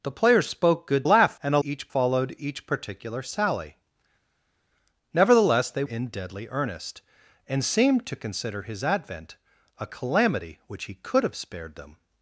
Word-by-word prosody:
The 140 - -5
players 230 - +4
spoke 170 -1 +1
good 140 +1 0
laugh, 215 +8 +6
and 140 -2 -2
a 145 - +5
each 145 -2 -6
followed 130 0 0
each 140 -3 -8
particular 115 +5 -6
sally; 210 +11 -3 1.4
nevertheless 195 - +5
they 140 +3 -3
in 125 -2 -5
deadly 100 0 -10
earnest, 125 - -6 0.4
and 135 0 -2
seemed 250 - +3
to - - -7
consider 105 -1 -7
his 110 -2 -10
advent 115 - -4 0.4
a - - -7
calamity 80 -2 -1
which - - -10
he - - -11
could - - 0
have - - -2
spared 80 -3 -11
them. 75 +2 -18
130 Hz, 150 wpm, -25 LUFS, 110-165 Hz, 1.4 s, laugh